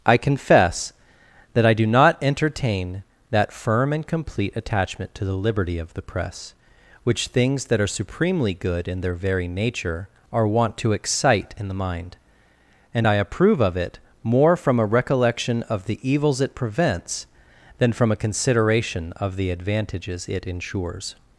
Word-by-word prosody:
I 115 +2 +8
confess 140 +1 +4 0.6
that 115 - +4
I 115 - +8
do 110 0 +2
not 140 +9 +7
entertain 125 - -1 0.3
that - - +1
firm 130 +6 +1
and 155 +1 -3
complete 145 - -4
attachment - - -3
to - - -6
the 95 0 -3
liberty 95 -4 -1
of 80 0 -10
the - - -9
press - - -8 0.5
which - - +1
things 130 +1 +1
that 115 -5 +1
are 100 - +2
supremely 115 - -1
good 85 0 -4
in 90 +1 -5
their 90 -1 -3
very 95 0 -2
nature 95 -2 -4 0.2
are 115 -1 +2
wont 115 +1 +1
to 110 -3 0
excite 100 - +2
in 100 - -8
the 95 - -7
mind; 90 -2 -6 0.8
and 115 -1 +2
I 105 - +5
approve 180 - +3
of 95 -5 +2
it 90 -1 -5 0.2
more 135 +9 +5
from 145 -8 +1
a 110 - +3
recollection 120 0 +1
of 100 -4 -4
the 105 - -4
evils 140 0 +1
it 135 - -1
prevents 115 -5 -2 0.5
than 120 -2 +3
from 120 -2 +2
a 105 - -3
consideration 110 -6 +1
of 100 -2 -5
the 95 -1 -2
advantages 90 -1 -5
it 95 -2 -5
ensures. 90 0 -7
110 Hz, 165 wpm, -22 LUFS, 95-125 Hz, 0.8 s, I